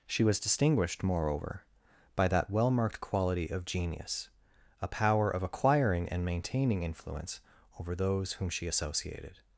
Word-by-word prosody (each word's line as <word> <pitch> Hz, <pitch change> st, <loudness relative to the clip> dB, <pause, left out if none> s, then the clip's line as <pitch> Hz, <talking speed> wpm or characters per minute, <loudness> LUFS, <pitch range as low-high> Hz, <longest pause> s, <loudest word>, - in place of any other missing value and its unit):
She -, -, +2 dB
was 105 Hz, -2 st, +4 dB
distinguished, 115 Hz, -, +3 dB
moreover, 80 Hz, -6 st, -2 dB, 0.5 s
by 95 Hz, -1 st, +4 dB
that 90 Hz, 0 st, +1 dB
well 110 Hz, +5 st, +3 dB
marked 115 Hz, -3 st, +1 dB
quality 90 Hz, -4 st, -1 dB
of 90 Hz, -1 st, -5 dB
genius, 85 Hz, -3 st, -4 dB, 0.5 s
a -, -, -3 dB
power 105 Hz, -1 st, +3 dB
of 90 Hz, +1 st, -2 dB
acquiring 100 Hz, -4 st, +3 dB
and 90 Hz, 0 st, -3 dB
maintaining 95 Hz, +4 st, 0 dB
influence 80 Hz, -1 st, -7 dB, 0.4 s
over 90 Hz, +1 st, -5 dB
those 95 Hz, +1 st, -1 dB
whom 95 Hz, -, -4 dB
she 85 Hz, 0 st, -3 dB
associated. 80 Hz, -3 st, -3 dB
95 Hz, 145 wpm, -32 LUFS, 85-105 Hz, 0.5 s, was